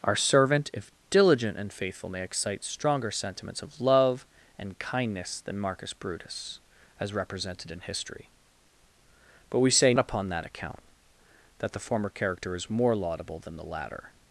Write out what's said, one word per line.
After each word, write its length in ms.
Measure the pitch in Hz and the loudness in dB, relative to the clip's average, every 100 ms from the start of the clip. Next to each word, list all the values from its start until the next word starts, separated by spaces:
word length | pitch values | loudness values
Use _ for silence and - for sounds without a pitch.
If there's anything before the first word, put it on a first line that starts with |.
Our 120 | - | 2
servant, 560 | 104 - 139 135 147 147 | 2 6 6 6 4 0
if 160 | - - _ _ | -10 -12 _ _
diligent 460 | 196 190 135 113 - | 6 8 6 4 -4
and 140 | 101 | -10
faithful, 380 | - 92 - 90 | -6 -6 -6 -8
may 140 | 92 | -6
excite 400 | 92 - 107 98 | -6 -4 -4 -4
stronger 480 | - - 151 143 113 | -8 -2 0 0 -2
sentiments 500 | - 98 90 95 - | -4 -6 -8 -10 -10
of 180 | 101 - | -12 0
love 460 | 127 135 131 127 - _ _ - | 6 6 6 2 -10 _ _ -12
and 220 | 98 92 | -12 -8
kindness 640 | - 127 120 95 87 - | -4 -2 -2 -4 -6 -10
than 140 | - 98 | -8 -4
Marcus 340 | 98 90 95 | -4 -4 -10
Brutus, 680 | - 101 82 - - - - _ _ - - | -10 -8 -8 -10 -12 -12 -16 _ _ -20 -8
as 140 | 101 | -6
represented 580 | 104 92 95 95 90 82 | -4 -4 -6 -8 -10 -12
in 100 | 85 | -12
history; 500 | - 85 - - - _ _ _ _ _ _ _ _ _ _ - _ | -8 -8 -8 -14 -18 _ _ _ _ _ _ _ _ _ _ -20 _
but 80 | 127 | 2
we 100 | 131 | 4
say 240 | - 131 127 | 6 6 6
upon 300 | 123 113 98 | 2 -2 -2
that 180 | 85 78 | -4 -6
account, 340 | - 80 - - _ _ _ _ _ _ _ | -10 -10 -10 -18 _ _ _ _ _ _ _
that 140 | 110 | -6
the 80 | - | -6
former 300 | - 113 101 | -2 -2 -2
character 440 | - 101 90 92 | -2 -2 -2 -6
is 160 | 87 - | -6 -4
more 240 | 110 123 | 2 2
laudable 460 | 110 87 92 85 80 | 2 0 -4 -8 -10
than 160 | - 82 | -10 -12
the 100 | 80 | -10
latter. 460 | 80 64 - - _ _ | -8 -8 -10 -14 _ _